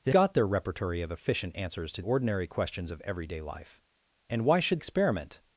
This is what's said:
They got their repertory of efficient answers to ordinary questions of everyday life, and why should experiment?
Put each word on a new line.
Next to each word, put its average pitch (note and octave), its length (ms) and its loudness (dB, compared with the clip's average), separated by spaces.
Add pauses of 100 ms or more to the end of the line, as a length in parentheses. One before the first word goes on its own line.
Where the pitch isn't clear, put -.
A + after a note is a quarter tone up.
They C3+ 100 2
got F#3+ 240 6
their A2 140 4
repertory F2+ 540 0
of E2 100 -4
efficient F2+ 440 -2
answers E2+ 380 -6
to G2 100 -8
ordinary G#2+ 440 0
questions F2 440 -4
of D#2 100 -10
everyday E2 400 -6
life, D2+ 400 -12 (480)
and A2+ 160 -2
why D#3+ 140 6
should F3 200 0
experiment? D3 640 -2 (160)